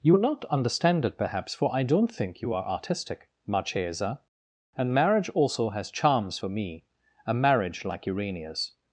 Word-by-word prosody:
You 165 +4 +9
will 195 - +8
not 270 +3 +1
understand 145 +5 +2
it - - -2
perhaps, - - -3
for 130 - 0
I 130 - +2
don't 190 - +3
think 90 - -5
you - - -3
are - - -2
artistic, - - -5 0.2
marchesa? 85 -3 -2 0.6
And 130 -1 0
marriage 200 +6 +4
also 130 - +2
has 100 -1 -6
charms 125 - +2
for 95 - -5
me, 95 -6 -6 0.4
a 110 - 0
marriage 125 -9 +3
like - - -6
Urania's. 95 -5 -4
125 Hz, 170 wpm, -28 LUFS, 95-155 Hz, 0.6 s, You